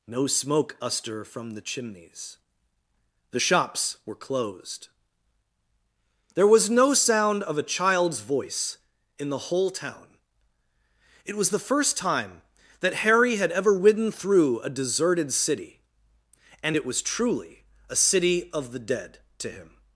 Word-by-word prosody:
No 125 +5 -3
smoke 140 +2 0
uster 110 -2 -5
from 115 -1 -13
the 105 -1 -13
chimneys. 105 - -11 0.9
The - - -4
shops - - +1
were - - -11
closed. 120 -8 -8 1.5
There 195 +4 +5
was 220 0 +6
no 255 +4 +5
sound 215 -5 +3
of 155 -4 -6
a 145 - -1
child's 175 - 0
voice 105 - -4 0.4
in 145 0 -6
the 135 -3 -7
whole 185 +2 0
town. 185 - -11 1.2
It 200 - -8
was 200 -3 +2
the 210 -1 -2
first 285 +2 +1
time - - -3 0.4
that 185 +3 -1
Harry 230 +1 +5
had 200 - 0
ever 195 +1 +2
ridden 215 +3 +4
through 175 - +1
a - - -7
deserted 140 +3 -1
city, - - -1 0.8
and 155 0 0
it 155 - -1
was 125 -2 -2
truly 235 +3 -4 0.3
a - - -10
city 175 - +3
of 135 -6 -7
the 130 - -9
dead 115 - -7 0.2
to - - -7
him. - - -19
175 Hz, 140 wpm, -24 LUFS, 130-210 Hz, 1.5 s, was